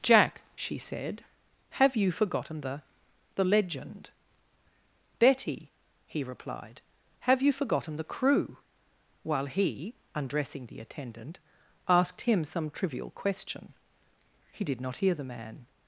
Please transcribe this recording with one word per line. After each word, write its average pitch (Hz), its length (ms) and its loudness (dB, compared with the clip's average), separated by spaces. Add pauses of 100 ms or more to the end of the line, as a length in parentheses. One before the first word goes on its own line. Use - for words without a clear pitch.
"Jack," 214 400 4 (140)
she - 220 -6
said, 135 460 -8 (480)
"have 269 240 4
you 202 160 4
forgotten 160 500 -2
the 135 200 -6 (540)
the 196 80 2
legend?" 180 640 0 (1080)
"Betty," 226 500 2 (380)
he 151 160 -4
replied, 123 580 -10 (400)
"have 254 200 4
you 277 120 4
forgotten 196 420 -2
the 156 80 -6
crew?" 254 540 0 (680)
While 143 220 0
he 156 500 -2 (200)
undressing 139 520 -4
the 120 120 -12
attendant 120 600 -10 (480)
asked 180 340 4
him 190 240 4
some 156 240 -2
trivial 127 420 -4
question. - 600 -6 (760)
He - 140 -4
did 131 160 -2
not 127 160 -4
hear 185 180 2
the 143 80 -6
man. 120 440 -10 (200)